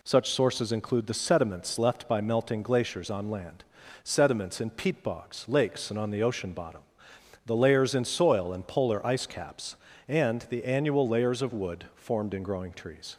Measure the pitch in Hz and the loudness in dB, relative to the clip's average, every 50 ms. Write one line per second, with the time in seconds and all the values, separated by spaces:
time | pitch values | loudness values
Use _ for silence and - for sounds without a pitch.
0 | _ - - 131 - - - - 131 127 - - 123 104 113 107 - - 127 120 | _ 6 4 4 4 4 0 2 2 2 2 0 -2 -2 -2 -4 0 0 0 0
1 | 110 110 110 - - - 175 156 135 107 92 87 - - - - 117 123 120 - | 0 0 -6 -4 2 4 4 4 4 2 -2 -6 -8 -8 -2 2 2 2 0 0
2 | - - 120 104 107 110 117 117 - - 120 107 104 113 127 123 117 - - 92 | -2 -2 0 0 0 0 0 -2 -2 -2 -6 -6 -2 2 2 2 2 0 -6 -10
3 | 87 - 107 98 104 107 107 101 90 82 76 - - _ _ - - - - - | -8 -6 -6 -6 -4 -6 -6 -6 -8 -12 -16 -20 -20 _ _ -20 -20 -20 -20 -16
4 | _ - - - 143 139 123 107 98 90 - - 117 113 - - - 190 170 - | _ -2 4 4 6 6 4 0 -2 -6 -6 -6 -6 -6 -6 -2 -2 -2 -2 -2
5 | - 110 87 80 - - - - - - 123 147 123 92 - - - - 104 107 | -4 -4 -4 -4 -10 -14 -16 -14 -6 2 2 2 2 2 -2 -10 -8 -6 -4 -4
6 | 107 104 104 104 110 120 117 - - 95 87 - 85 82 85 92 - _ _ _ | -2 -2 0 2 0 0 0 -2 -8 -8 -8 -8 -10 -10 -14 -18 -20 _ _ _
7 | - - - - - - - _ _ - 113 113 127 135 139 135 135 120 139 127 | -20 -20 -20 -20 -20 -20 -20 _ _ -2 2 6 6 6 8 6 4 2 2 -2
8 | 120 - - - 175 165 127 98 87 90 92 92 92 - - 143 131 120 107 101 | -2 -2 0 2 4 4 4 4 2 -2 -6 -8 -10 -4 0 0 2 2 0 0
9 | - 117 131 127 - - - - 85 - - - - - - _ - - - - | 0 0 0 0 -2 -8 -10 -12 -12 -12 -12 -12 -12 -12 -12 _ -20 -20 -20 -20
10 | - - 139 160 147 117 113 120 - - 123 120 107 127 131 139 151 151 143 143 | -8 -2 0 2 2 2 0 -2 -4 -6 -6 -4 -2 0 0 2 2 2 2 2
11 | 135 113 113 117 123 123 127 120 135 120 117 107 95 87 85 85 - - _ - | 2 2 2 2 2 2 0 0 -4 -4 -2 -4 -4 -4 -6 -8 -12 -20 _ -20
12 | - - 120 107 107 104 98 95 95 95 98 90 92 90 85 - - 87 76 76 | -4 -2 -2 -2 0 -2 -4 -4 -4 -4 -4 -4 -4 -8 -12 -12 -14 -14 -14 -14
13 | - - - | -16 -16 -16